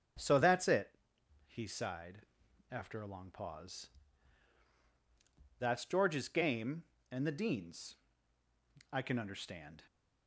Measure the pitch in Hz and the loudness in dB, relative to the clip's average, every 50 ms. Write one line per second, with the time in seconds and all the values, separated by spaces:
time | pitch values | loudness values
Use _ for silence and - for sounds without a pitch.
0 | _ _ _ - - - 147 135 135 180 180 180 - 196 151 104 98 - - _ | _ _ _ -8 4 6 6 8 10 8 6 6 6 4 4 4 4 -2 -12 _
1 | _ _ _ _ _ _ - - - _ - - 113 95 - - 117 101 87 82 | _ _ _ _ _ _ -20 -20 -20 _ -8 -8 -6 -6 -4 -6 -6 -6 -6 -8
2 | 85 87 95 104 - _ _ _ _ _ _ _ _ _ 131 120 98 - - 110 | -10 -14 -16 -16 -20 _ _ _ _ _ _ _ _ _ -8 -8 -8 -6 -8 -8
3 | 107 101 98 92 92 95 - - 107 85 78 76 85 - - - - - - - | -8 -8 -10 -10 -12 -14 -10 -10 -8 -8 -8 -10 -12 -14 -14 -14 -14 -16 -20 -20
4 | - _ _ _ _ - _ _ _ _ _ _ _ _ _ _ _ _ _ _ | -20 _ _ _ _ -20 _ _ _ _ _ _ _ _ _ _ _ _ _ _
5 | _ _ _ _ _ _ _ - - - _ _ 123 120 127 - - - - 185 | _ _ _ _ _ _ _ -20 -20 -20 _ _ 0 2 2 0 0 0 2 4
6 | 196 185 156 139 120 - - - 180 156 123 113 110 123 151 170 - _ _ _ | 4 4 2 0 -4 0 0 2 2 2 2 0 -2 -4 -4 -6 -10 _ _ _
7 | _ _ - 135 139 160 147 147 214 226 151 101 85 82 82 - - - - _ | _ _ -4 -2 -2 -2 -2 -2 -2 -2 -2 -2 -4 -10 -14 -14 -14 -16 -16 _
8 | _ _ _ _ _ _ _ _ _ _ _ _ _ _ _ - - _ - 135 | _ _ _ _ _ _ _ _ _ _ _ _ _ _ _ -20 -16 _ -4 -4
9 | 131 - 131 117 107 98 98 - - - 95 85 78 73 80 80 - _ _ _ | -2 0 -2 -2 -2 -4 -8 -10 -10 -10 -10 -12 -12 -14 -18 -18 -20 _ _ _
10 | _ _ _ _ _ | _ _ _ _ _